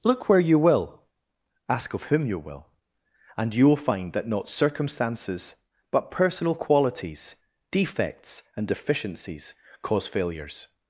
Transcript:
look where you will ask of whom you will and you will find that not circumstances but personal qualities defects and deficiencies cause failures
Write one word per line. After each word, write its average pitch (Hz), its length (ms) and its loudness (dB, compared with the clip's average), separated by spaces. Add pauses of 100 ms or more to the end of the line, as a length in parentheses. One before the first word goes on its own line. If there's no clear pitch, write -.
look 247 240 0
where 196 120 6
you 160 180 6
will 151 460 2 (640)
ask 123 240 0
of 101 100 -6
whom 151 220 0
you 101 140 -2
will 73 280 -12 (680)
and 113 200 -4
you 131 120 6
will 147 80 6
find 92 380 -4
that 101 140 -2
not 107 200 -2
circumstances 120 1080 -2 (340)
but - 220 0
personal 170 420 0
qualities 135 840 0 (360)
defects - 720 -2 (120)
and 107 120 -4
deficiencies 92 880 -4 (260)
cause 104 240 -2
failures 82 640 -6 (220)